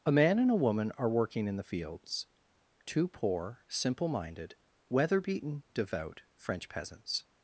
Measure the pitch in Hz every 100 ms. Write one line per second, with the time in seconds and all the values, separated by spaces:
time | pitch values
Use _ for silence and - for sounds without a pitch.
0 | - 143 156 214 254 220 127 107 107 -
1 | 120 117 110 117 104 98 - 90 78 82
2 | - - - _ _ _ _ _ - 156
3 | 180 - 107 90 90 120 _ - 127 127
4 | 170 123 82 85 82 - _ _ _ 127
5 | 139 196 190 190 147 147 - - 101 82
6 | 80 - _ _ - 92 - - 78 85
7 | - - - _